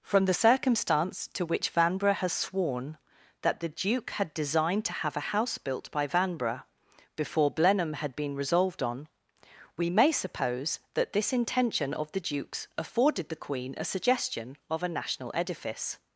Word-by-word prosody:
From 195 -1 +3
the 185 - +3
circumstance 225 - +3
to 180 - -1
which 165 - 0
Vanbrugh 190 +4 +3
has 180 -3 -1
sworn, 155 -6 -2 0.4
that - - +1
the 165 - -2
duke 205 +10 -1
had 195 -7 -2
designed 160 +7 +1
to - - -4
have 150 -2 -2
a 145 - -2
house 220 +3 0
built 135 -2 -5
by 145 -1 0
Vanbrugh, 160 -9 0 0.5
before 150 -1 +1
Blenheim 175 -2 +3
had 145 -4 -5
been 145 -1 -3
resolved 170 +5 +1
on, 125 +5 -3 0.7
we 170 0 0
may 230 - +6
suppose 140 - -1
that - - 0
this 210 +5 +1
intention 240 - +1
of 155 0 -4
the 195 - -2
duke's 145 -4 -4
afforded 240 - +1
the 160 -1 -7
queen 130 -1 -5
a - - -4
suggestion 185 - 0
of 160 +2 -2
a 180 - 0
national 170 - -4
edifice. - - -3
170 Hz, 165 wpm, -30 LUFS, 145-200 Hz, 0.7 s, may